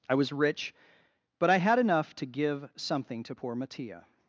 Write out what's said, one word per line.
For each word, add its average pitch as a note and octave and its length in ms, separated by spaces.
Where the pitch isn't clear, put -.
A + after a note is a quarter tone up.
I C3 60
was C#3 160
rich, D3 420
but E3+ 100
I F#3+ 80
had G#3+ 220
enough F3+ 360
to D3 100
give C#3+ 500
something C3 480
to B2+ 120
poor A#2+ 220
Mattia. A#2+ 500